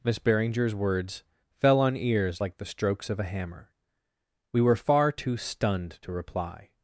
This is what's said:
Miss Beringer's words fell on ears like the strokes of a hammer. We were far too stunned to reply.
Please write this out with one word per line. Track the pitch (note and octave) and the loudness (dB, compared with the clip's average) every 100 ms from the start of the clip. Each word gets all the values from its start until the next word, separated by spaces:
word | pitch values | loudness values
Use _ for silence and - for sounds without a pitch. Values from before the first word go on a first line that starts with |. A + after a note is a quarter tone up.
Miss | A#2+ A2+ | -2 0
Beringer's | A#2+ G#2+ A2+ A2+ A#2+ | 2 2 0 0 -2
words | G#2 G2 F#2 F#2 - _ _ _ | 0 0 0 -2 -12 _ _ _
fell | _ C#3 C3+ | _ 4 4
on | C3+ | 2
ears | C3 A#2+ A2 F#2+ F2 | 0 0 2 0 -2
like | G2 - | -6 -6
the | G2 | -14
strokes | - G2+ G2 - | -2 0 0 -4
of | G2+ | -6
a | F#2 | -4
hammer. | F#2+ F2+ E2+ - _ _ _ _ _ _ _ _ | -6 -8 -12 -20 _ _ _ _ _ _ _ _
We | A#2+ | 2
were | A#2+ A#2 | 4 4
far | - D3 D3 | 4 4 2
too | - B2+ A#2+ | 0 -6 -6
stunned | - - A2 F#2+ F2 - | -8 -2 0 0 -4 -12
to | - | -8
reply. | F2+ E2+ F#2+ F2 E2 G2+ _ | -8 -6 -6 -6 -10 -20 _